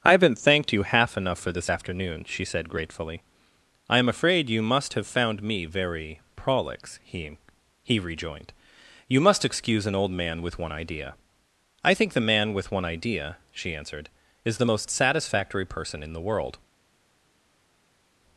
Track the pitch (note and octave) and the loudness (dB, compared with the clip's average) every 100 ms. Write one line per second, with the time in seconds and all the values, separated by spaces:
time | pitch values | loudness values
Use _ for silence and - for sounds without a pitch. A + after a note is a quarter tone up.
0 | - F#3 F3 A2 - D3 C#3+ G#2+ G2 A#2 | 8 8 8 6 4 4 4 0 4 4
1 | A#2 - F#2 F2 - F2 - E2+ - F#2 | 4 0 -4 -2 -4 -4 -2 -4 -4 -6
2 | F2+ D#2 D#2+ - F#2 F2 D#2 E2 D#2+ - | -6 -6 -8 -6 -4 -4 -4 -6 -8 -8
3 | D#2+ E2 _ _ _ _ _ _ - A#2+ | -10 -10 _ _ _ _ _ _ 0 2
4 | B2 - E3 F3+ C3 A2+ A2 C3+ - - | 2 2 2 2 2 0 2 0 0 -6
5 | G2 B2+ A#2 G#2 G#2 G#2 D#2+ F#2+ F#2 E2 | -2 0 0 -2 -4 -4 -4 -4 -4 -4
6 | D#2 D#2 _ - - C3 D2+ - - - | -8 -14 _ -8 0 0 -2 -8 -14 -20
7 | - F#2 D2+ D2 - _ _ _ - A2 | -12 -10 -10 -14 -20 _ _ _ -2 -2
8 | F2 E2 E2+ C#2+ - - _ - - - | 0 -8 -10 -10 -18 -20 _ -20 -20 -20
9 | _ C3 F3+ G3 D3 - - A2 G2+ G2 | _ 6 6 4 0 -2 0 0 2 0
10 | G2 F2+ E2+ E2 E2+ - E2 D#2 E2 D#2+ | 0 0 -2 -2 -6 -6 -8 -8 -8 -8
11 | C2+ - _ _ _ _ _ _ - F#3+ | -10 -14 _ _ _ _ _ _ 2 2
12 | G#3+ C#3+ A2 G#2+ G#2+ G2 - G2 F2 E2 | 2 2 4 4 2 -2 -2 -2 -2 -4
13 | A#2 F#2+ D2 - _ - F#2 D#2 D2 D2 | -4 -4 -6 -10 _ -10 -8 -8 -10 -12
14 | D#2 _ _ _ A2+ A2 A#2+ G#2+ - - | -14 _ _ _ -4 2 2 2 0 2
15 | C3 D3+ - G#2 F#2+ G2 F2+ - D#2 D2+ | 2 2 0 -2 -2 -4 -4 -6 -8 -10
16 | D2+ E2 F2+ G#2 B1+ - _ _ _ _ | -10 -6 -2 -2 -2 -8 _ _ _ _
17 | _ _ _ _ _ _ _ _ _ _ | _ _ _ _ _ _ _ _ _ _
18 | _ _ _ | _ _ _